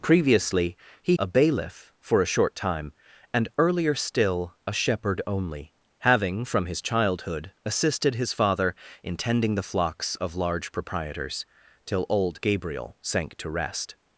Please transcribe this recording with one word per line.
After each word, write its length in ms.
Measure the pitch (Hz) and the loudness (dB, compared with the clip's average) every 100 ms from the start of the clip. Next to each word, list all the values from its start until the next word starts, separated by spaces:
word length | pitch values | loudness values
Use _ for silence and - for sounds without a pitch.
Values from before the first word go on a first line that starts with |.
Previously 720 | - 175 139 107 - 92 87 - - - | 6 6 8 4 4 0 0 -4 -20 -6
he 160 | - 180 | 0 2
a 100 | 95 | 4
bailiff 640 | 127 156 120 82 - - _ | 4 4 2 -4 -12 -20 _
for 200 | - 110 | 0 2
a 60 | 90 | 4
short 280 | - 98 | 2 2
time, 380 | - 95 80 76 _ - - _ | 0 -4 -2 -6 _ -20 -20 _
and 160 | 120 113 - | -2 0 2
earlier 380 | 165 180 160 | 2 2 0
still 600 | 143 - - 101 90 87 _ - | 0 -2 2 2 2 -4 _ -6
a 60 | |
shepherd 480 | 104 - 113 104 90 - | -2 0 0 0 -2 -2
only, 460 | 98 90 76 73 _ _ _ | -2 -2 -6 -12 _ _ _
having 460 | 123 123 98 98 | 4 4 2 -2
from 220 | 117 104 87 | -2 -2 0
his 140 | 87 | -6
childhood 720 | - 113 104 92 - 80 80 _ | -2 0 2 0 -4 -6 -8 _
assisted 500 | 107 - 160 - 147 | -6 0 0 2 0
his 180 | 120 123 | 0 -4
father 420 | - 104 95 92 - - - | 0 0 2 0 -2 -20 -12
in 140 | 92 87 | -8 -6
tending 380 | 120 117 110 | 0 0 2
the 80 | 101 | 0
flocks 520 | - 98 82 - - - | -2 -2 -2 -2 -8 -6
of 180 | 92 | -6
large 360 | 85 87 85 80 | -2 -2 -2 -4
proprietors, 760 | - - 90 76 78 69 - - _ _ _ | -8 -6 -8 -6 -8 -8 -8 -12 _ _ _
till 200 | - 95 - | -4 -4 0
old 320 | 104 92 82 | 0 0 0
Gabriel 560 | 107 101 87 69 58 - | 0 0 -2 -8 -10 -10
sank 340 | - 95 78 - | -4 -4 -4 -8
to 120 | 80 | -6
rest. 460 | 80 73 - - - _ | -4 -4 -6 -10 -14 _